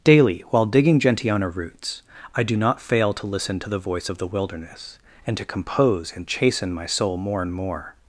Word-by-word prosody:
Daily, 145 - +7
while 115 -1 +4
digging 140 +7 +6
gentiana 105 -8 +1
roots, 85 -3 -7 0.3
I - - 0
do 115 -1 0
not 115 +4 +1
fail 110 -4 +2
to 105 - -8
listen 100 -1 -3
to 85 - -10
the 100 - -2
voice 90 -1 -5
of 100 - -5
the 95 - -5
wilderness 90 -3 -7 0.3
and - - -2
to - - -5
compose 95 -12 0
and 90 -1 -11
chasten 105 -4 +1
my 85 -1 -7
soul 90 +1 0
more 100 0 -3
and 90 -1 -4
more. 90 0 -7
100 Hz, 200 wpm, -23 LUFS, 90-115 Hz, 0.3 s, Daily